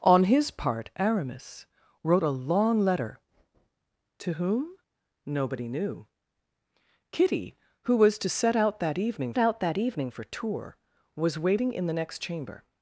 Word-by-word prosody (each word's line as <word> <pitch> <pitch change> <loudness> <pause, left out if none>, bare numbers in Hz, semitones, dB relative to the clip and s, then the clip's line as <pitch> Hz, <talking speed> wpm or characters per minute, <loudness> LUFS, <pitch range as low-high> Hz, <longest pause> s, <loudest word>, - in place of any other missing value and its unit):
On 185 0 +9
his 270 +10 +4
part 115 -1 -4
Aramis 190 - -2 0.4
wrote 175 +3 +4
a 155 - +3
long 175 - +2
letter. 185 - 0 1.0
To 175 - -3
whom? 225 - -2 0.5
Nobody 135 -4 -3
knew. 150 +12 -5 1.0
Kitty, 360 +3 +1 0.3
who 245 -1 +3
was 215 -1 +7
to 190 - -1
set 230 +4 +2
out 215 -1 +2
that 165 -2 -1
evening 185 - -2
out 230 -1 +3
that 175 -2 -1
evening 200 - -2
for 115 -1 -11
Tours, 210 - -6 0.4
was 160 0 0
waiting 205 +9 +1
in 180 -1 -3
the 160 - -1
next 165 0 -4
chamber. 165 -7 -7
185 Hz, 145 wpm, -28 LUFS, 150-220 Hz, 1.0 s, On